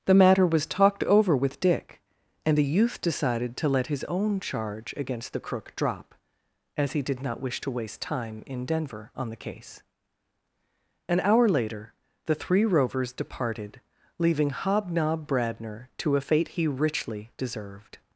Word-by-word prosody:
The 190 - +6
matter 190 -1 +8
was 160 -3 +2
talked 200 +4 +4
over 205 -7 +5
with 135 +1 -1
Dick, 180 -2 0 0.4
and 155 -1 +3
the 150 - +4
youth 205 +12 +1
decided 125 -7 -1
to 150 - +1
let 130 -2 +1
his 145 -3 -3
own 200 +2 0
charge 110 - -5
against 130 -4 -5
the - - -3
crook - - -7
drop, - - -3 0.6
as 140 -2 0
he 150 - +1
did 135 -1 -3
not 140 - -4
wish 130 -2 -3
to 135 - -4
waste 115 -3 -6
time 115 -7 -5
in 125 -2 -6
Denver 135 -8 -4
on 130 -3 -4
the 110 - -10
case. - - -11 1.3
An 175 +1 +3
hour 220 +4 +5
later 110 - -1 0.3
the 155 - +3
three 185 +7 +2
Rovers 130 - +2
departed, 115 -3 -6 0.4
leaving 155 -4 +2
Hobnob 170 -4 -1
Bradner 115 -2 -3
to 145 -2 0
a 140 - +3
fate 155 +4 +1
he 165 -2 -1
richly 130 -7 -2
deserved. 105 -5 -8
140 Hz, 160 wpm, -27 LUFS, 120-170 Hz, 1.3 s, matter